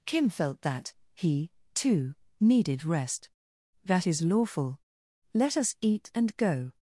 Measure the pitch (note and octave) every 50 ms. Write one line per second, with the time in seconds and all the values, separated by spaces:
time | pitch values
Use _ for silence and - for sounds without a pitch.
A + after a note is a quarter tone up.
0 | _ - D4+ E4 D4 A3 - - E3 C#3 C#3 - - D3+ C3 B2+ - - _ _
1 | - _ _ - - E3 D3 C#3+ D#3 - _ _ _ _ _ - - C#4 A3 D3+
2 | C3 C3 C#3+ _ - - _ _ G#3+ A3+ B3+ A#3+ G#3 D3+ C3+ C3 D#3 D#3 E3+ D3+
3 | C3 B2+ - - - - _ _ _ _ _ _ _ _ _ _ _ - F#3 F#3
4 | - F3+ D#3+ D3 E3 E3 G3 A3+ A#3 G#3+ - D#3 C#3 C3 C3+ - _ _ _ _
5 | _ _ _ _ _ _ - A3 C4 C#4+ - D#4+ B3 - - _ - G#3+ G#3+ G#3
6 | _ - - A#3 A#3 G#3+ - - A#3+ G3 D3+ B2+ B2+ B2+ _ _ _ _